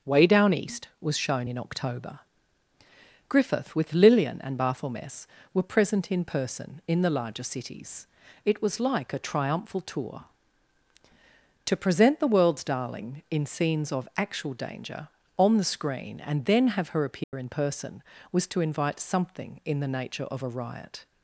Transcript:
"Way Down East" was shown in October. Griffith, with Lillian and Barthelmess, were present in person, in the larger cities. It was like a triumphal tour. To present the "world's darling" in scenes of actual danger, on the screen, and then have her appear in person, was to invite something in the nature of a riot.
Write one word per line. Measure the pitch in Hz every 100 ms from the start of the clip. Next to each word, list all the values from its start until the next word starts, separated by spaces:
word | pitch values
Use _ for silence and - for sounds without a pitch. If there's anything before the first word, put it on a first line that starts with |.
"Way | - 139
Down | 170 208 208
East" | 170 - - - _
was | 160
shown | 147 - 131 123
in | 123
October. | - - 135 120 123 147 _ _ _ _ _ _ _ - - _ _
Griffith, | 277 254 - - 156
with | 160
Lillian | 165 208 240 131 120
and | 135 131
Barthelmess, | 127 127 139 117 135 - - - -
were | 190
present | 185 - 202 202 -
in | 180
person, | 170 147 127 - - 139 -
in | 165
the | 180
larger | 139 117 104
cities. | 123 131 - - - - - _ - - -
It | 214
was | 208 -
like | 247 226 127
a | 139
triumphal | - 151 139 160 196 190
tour. | - - 113 - - _ _ _ _ _ _ _ _ _ _ _ _ _ -
To | 180
present | 190 165 233 302
the | 285
"world's | 208 170 147
darling" | - 131 123 117 113 143 _
in | 156 143
scenes | - 165 156 151
of | 135 127 -
actual | 208 - 147
danger, | 120 127 - - - 151 _ _ -
on | 196 220
the |
screen, | 180 - 147 123 107 107
and | - 147 120
then | 220 254
have | 202 165
her | 160
appear | 139 - - 135
in | 123
person, | - 143 - - 107 - - -
was | 180 -
to | 180
invite | 160 151 147 -
something | - 185 180 - 92 - -
in | 143
the | 139
nature | 131 127 -
of | 135 131
a | 127
riot. | 123 117 120 - - - _